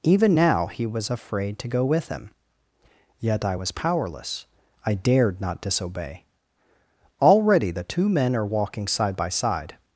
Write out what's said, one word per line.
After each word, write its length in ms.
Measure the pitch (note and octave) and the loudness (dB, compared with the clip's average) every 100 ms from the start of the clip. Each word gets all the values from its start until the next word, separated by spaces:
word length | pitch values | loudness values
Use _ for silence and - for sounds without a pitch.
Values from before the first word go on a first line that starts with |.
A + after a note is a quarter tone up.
Even 340 | D#3 G3 G#3+ | 4 4 4
now 320 | D#3 E3+ F#2 E2+ | 4 4 2 -2
he 200 | - A#2 | -4 -4
was 240 | A2+ G#2+ | -4 -4
afraid 480 | B2 - G2+ G2+ G#2 | -8 -4 -4 -4 -6
to 80 | A#2+ | -4
go 180 | B2 | -2
with 240 | C3 D#3+ - | 0 -2 -2
him. 220 | C2+ - _ _ _ _ _ _ _ _ _ | -12 -12 _ _ _ _ _ _ _ _ _
Yet 260 | A2 G#2+ | -2 0
I 120 | G#2 | -2
was 160 | F#2 F#2 | -4 -6
powerless, 720 | - D#3+ F3 A#2 C#2 - - - _ _ _ | -4 -2 -2 -4 -8 -12 -14 -16 _ _ _
I 80 | - | -4
dared 480 | G2+ B2 C3 A2+ F#2 | 0 2 4 4 0
not 200 | F#2+ F2 | -6 -6
disobey. 640 | G2+ - F2+ F#2 D2+ - _ _ _ _ _ _ _ _ _ _ | -6 -6 -6 -8 -10 -12 _ _ _ _ _ _ _ _ _ _
Already 520 | C#3+ G#3+ G#3+ F#3+ G2 | 6 6 6 4 2
the 120 | F2 | -4
two 240 | - - G#3 | -4 -2 0
men 280 | F3 B2+ | 2 2
are 100 | B2 | 0
walking 420 | G#2 G#2+ G#2 - G2+ | 0 -2 -2 -4 -6
side 280 | - G#2 | -2 -2
by 140 | F#2 F2 | -2 -4
side. 480 | - A#2 E2+ D#2 - _ | -2 -2 -4 -6 -18 _